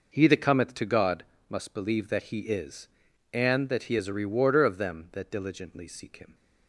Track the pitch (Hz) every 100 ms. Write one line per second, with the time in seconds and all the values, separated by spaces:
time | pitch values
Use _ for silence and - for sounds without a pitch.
0 | _ - 156 147 - 135 120 - 107 117
1 | 92 85 - _ _ 98 - 110 101 110
2 | 98 104 - 110 107 101 71 - - _
3 | _ _ _ 117 127 131 135 120 - 117
4 | 95 101 101 113 135 147 131 92 98 82
5 | 87 98 92 107 95 92 87 85 82 -
6 | - - - _ _ _